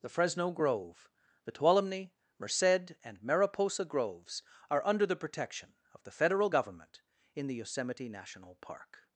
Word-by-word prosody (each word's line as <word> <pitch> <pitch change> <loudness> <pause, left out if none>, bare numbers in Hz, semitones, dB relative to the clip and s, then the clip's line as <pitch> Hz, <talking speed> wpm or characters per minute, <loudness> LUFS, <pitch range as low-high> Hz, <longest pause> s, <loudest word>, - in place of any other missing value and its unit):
The - - -10
Fresno 175 +1 +1
grove, 150 - -2 0.4
the - - -9
Tuolumne, 190 +3 +3 0.3
Merced 185 -2 +3
and 110 -5 -15
Mariposa 200 0 +1
groves 85 - -4 0.3
are 145 -1 +2
under 205 0 +3
the 185 -2 -1
protection 160 -3 -8 0.2
of - - -23
the - - -17
Federal 195 +6 +3
Government 90 - -2 0.3
in 145 -2 -5
the 130 - -5
Yosemite 125 +2 -6
National 95 -3 -14
Park. - - -16
170 Hz, 145 wpm, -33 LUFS, 115-190 Hz, 0.4 s, Tuolumne